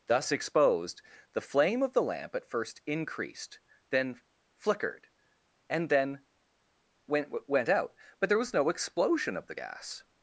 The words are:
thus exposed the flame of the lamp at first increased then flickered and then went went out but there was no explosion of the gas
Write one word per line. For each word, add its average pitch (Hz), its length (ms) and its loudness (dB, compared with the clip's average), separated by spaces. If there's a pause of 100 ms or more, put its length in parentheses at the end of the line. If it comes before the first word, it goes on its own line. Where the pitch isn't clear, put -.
thus 127 240 2
exposed 113 680 2 (320)
the 110 80 -2
flame 214 420 2
of 262 100 -2
the 233 80 4
lamp 87 340 -4
at - 100 -4
first - 400 -6
increased - 720 -8 (300)
then 131 300 -2 (360)
flickered - 520 -4 (640)
and 160 200 -2
then 139 360 2 (840)
went 139 400 -2
went 135 220 2
out 175 260 0 (240)
but 190 80 0
there 208 120 4
was 240 140 -2
no 151 160 4
explosion 175 680 0
of - 80 -8
the - 100 -12
gas - 520 -12 (180)